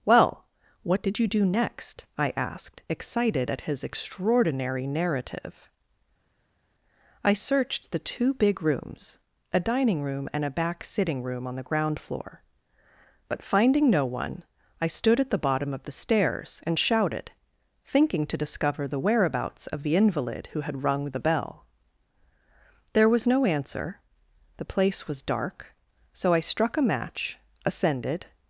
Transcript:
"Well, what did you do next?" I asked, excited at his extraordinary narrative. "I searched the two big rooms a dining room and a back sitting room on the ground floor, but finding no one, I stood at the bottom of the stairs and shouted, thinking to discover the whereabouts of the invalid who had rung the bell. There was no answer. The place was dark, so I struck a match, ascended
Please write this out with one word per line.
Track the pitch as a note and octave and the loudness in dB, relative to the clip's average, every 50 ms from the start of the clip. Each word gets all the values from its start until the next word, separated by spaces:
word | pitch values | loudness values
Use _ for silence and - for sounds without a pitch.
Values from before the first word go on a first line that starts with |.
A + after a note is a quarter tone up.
| _ | _
"Well, | G3+ A3+ A#3+ D#3 E2 - - _ _ _ _ _ _ _ _ _ | 6 8 8 6 6 2 -8 _ _ _ _ _ _ _ _ _
what | E3+ F3+ G3+ - | -2 -2 0 0
did | G3 G#3 - | -2 0 0
you | A#3 | 0
do | G#3+ - G#3+ G3+ | 0 2 2 2
next?" | F#3 F3 A#3 A#3+ - - - - - - - - _ _ | 2 2 0 0 -2 -4 -10 -14 -14 -14 -16 -18 _ _
I | - D3+ C3+ - | -2 -2 -2 -2
asked, | - B2+ F#2+ - - - - _ - _ - | -4 -6 -6 -6 -10 -14 -16 _ -20 _ -6
excited | E3 - - - - A#3 A#3+ A#3 - C#3 B2+ C3 | -6 -6 -6 -6 -4 0 0 0 0 0 -2 -2
at | C#3 - | -4 -4
his | - - D3 C3 - | -4 -6 -4 -4 -6
extraordinary | A#2+ - - - - - - F3+ G#3+ A#3+ B3 A3+ E3+ C3+ C3 B2+ B2+ C3 B2+ C3 | -8 -8 -8 -10 -10 -10 -4 0 2 2 4 2 2 0 -2 -4 -4 -4 -4 -4
narrative. | C#3 C#3+ D#3 F3 F3 D3+ B2+ B2+ - - - - - - - - _ _ _ _ _ _ _ _ _ _ _ _ _ _ _ _ _ _ _ _ _ _ _ _ _ _ _ _ _ _ _ - | -2 -2 -2 0 0 -2 -2 -4 -6 -10 -10 -10 -12 -14 -14 -20 _ _ _ _ _ _ _ _ _ _ _ _ _ _ _ _ _ _ _ _ _ _ _ _ _ _ _ _ _ _ _ 0
"I | G3+ G#3 | 0 0
searched | - - - C#4 C#4 B3 - - - - _ | 2 0 0 2 2 2 0 -4 -8 -6 _
the | - D#3+ | -6 -4
two | _ - - - A#3+ C4 C4 | _ -6 -4 0 0 0 2
big | - G#3 G3+ G3 - | 4 2 2 2 2
rooms | E3 D#3 C#3 - - - - - - - - _ _ _ _ _ _ _ - | 0 0 0 0 -4 -10 -14 -14 -16 -18 -18 _ _ _ _ _ _ _ 0
a | F#3 | 0
dining | F3 A3+ A#3+ C4+ C4+ A#3 F#3 D3 | 0 2 0 2 2 2 2 2
room | C#3+ C#3 C#3 C#3 C#3 - | 0 -2 -2 -4 -6 -4
and | - D3 D3 | -4 -2 -2
a | C#3+ | -2
back | C3+ E3+ E3 E3+ F3 _ - | -2 -2 -2 -2 -4 _ -12
sitting | - - - F#3+ D#3+ C#3+ C3 B2 | -6 -2 -2 0 0 -2 -2 -4
room | B2+ B2+ B2 B2+ B2+ | -4 -6 -4 -6 -6
on | B2+ | -8
the | C3 B2+ - | -8 -4 -2
ground | D#3 D#3 D#3 D#3 D3+ | 0 0 0 0 -2
floor, | - - - C3+ C3 - - - - _ _ _ _ _ _ _ _ _ _ _ _ _ _ _ _ _ | -4 -4 -6 -8 -6 -6 -10 -16 -20 _ _ _ _ _ _ _ _ _ _ _ _ _ _ _ _ _
but | _ - - | _ -6 -6
finding | - - - G3 A3+ B3+ C4+ D4 D4 C4+ | -2 2 2 4 6 6 4 4 4 4
no | G3+ D3+ C3+ | 4 4 2
one, | B2 B2 B2 - - - F3+ - _ _ _ _ _ _ _ | 0 -2 -4 -6 -6 -8 -12 -14 _ _ _ _ _ _ _
I | E3 | -4
stood | E3 - - - A3 A#3 B3 | -2 -2 2 4 4 4 4
at | C4+ C4 | 2 0
the | - D#3 | 0 0
bottom | - C#3 C3+ C3 D3 C#3+ | 0 0 0 0 -2 -4
of | C#3 C3 - | -6 -6 -8
the | - | -10
stairs | - - - - A3 G#3+ F3+ B2+ F#2+ - - - - - - | -10 -10 -2 0 2 2 2 2 0 -4 -8 -10 -12 -6 -4
and | E3 E3 - | -2 -2 0
shouted, | - - A#3 A3+ G#3 D#3 - - - - _ _ _ _ _ _ _ _ _ _ _ | 0 2 2 2 2 0 -2 -6 -8 -12 _ _ _ _ _ _ _ _ _ _ _
thinking | - - C#4 D4+ D4+ - F3 D3+ | 0 4 4 4 4 2 -2 -2
to | - - | -2 -2
discover | C#3 D3+ - - - - D3 C#3+ - C#3+ | -4 -4 -4 -2 0 0 0 0 -2 -4
the | C3+ D3 C3+ | -4 -4 -2
whereabouts | C#3+ G3+ A#3 A#3+ F#3+ D#3 C3 B2 A#2+ - - - - - | 0 2 2 2 2 2 0 -2 -4 -4 -8 -10 -10 -8
of | - C#3+ | -8 -4
the | C#3+ D3 D3+ | -2 0 4
invalid | F#3+ A3 G#3+ E3 D#3 B2 A#2+ A#2 - - - | 4 4 4 4 2 -2 -2 -6 -8 -10 -6
who | - D#3 | -6 -4
had | C#3 D#3 C#3+ C3+ C#3 | -4 -4 -6 -2 -2
rung | C#3 C#3+ C#3+ C#3+ | 0 0 0 -4
the | C#3+ C3+ C3+ | -4 -6 -2
bell. | - D#3 E3 C#3+ - - - - - _ _ _ _ _ _ _ _ _ _ _ _ _ _ _ _ _ _ _ _ _ _ _ _ _ | 0 2 2 2 -2 -6 -12 -16 -20 _ _ _ _ _ _ _ _ _ _ _ _ _ _ _ _ _ _ _ _ _ _ _ _ _
There | _ A3 A3 A3 | _ 4 6 6
was | A#3 A#3 - | 4 4 2
no | A#3+ B3+ C4+ C4+ | 2 2 4 2
answer. | G3+ D#3+ C#3+ C3+ - - - - E3+ G3+ _ _ _ _ _ _ _ _ _ _ _ _ | 2 2 0 -2 -4 -6 -6 -6 -6 -8 _ _ _ _ _ _ _ _ _ _ _ _
The | - D3 | -12 -10
place | - - G3+ F#3+ G3 F#3+ - - - | -4 0 2 2 2 0 -2 -6 -6
was | D3 C3+ | -8 -6
dark, | - - C3 A2+ A#2+ F#3 _ - - - _ _ _ _ _ _ _ _ | -4 -2 -2 -2 -2 -4 _ -10 -20 -20 _ _ _ _ _ _ _ _
so | _ - - F3+ | _ -2 2 2
I | E3+ E3 | 2 4
struck | D#3+ - - - G#3+ A#3 - | 2 -2 0 0 0 0 2
a | D#4 | 0
match, | C#4 G#3+ C#3+ A#2 - - _ - - - - _ _ _ _ _ _ | 0 2 0 0 -4 -6 _ -8 -8 -8 -10 _ _ _ _ _ _
ascended | F#3 - - - E3 C#3+ B2+ A#2+ B2+ D3+ F3+ - - _ _ _ | -4 -2 0 0 0 0 0 -2 -4 -4 -6 -8 -16 _ _ _